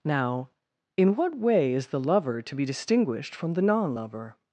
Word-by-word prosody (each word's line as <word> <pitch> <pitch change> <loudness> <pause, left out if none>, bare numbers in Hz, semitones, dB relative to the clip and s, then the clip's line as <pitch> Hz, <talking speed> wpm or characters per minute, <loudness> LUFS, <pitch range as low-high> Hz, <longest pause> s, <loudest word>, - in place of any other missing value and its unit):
Now 130 -3 -1 0.5
in 190 +1 +5
what 335 0 -1
way 220 - +3
is 130 0 -2
the 140 +1 -3
lover 130 - +1
to 125 - -11
be 140 0 -1
distinguished 155 - -1
from 165 -1 -4
the 180 - -1
non 205 - +2
lover? 110 -1 -10
140 Hz, 185 wpm, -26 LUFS, 125-205 Hz, 0.5 s, in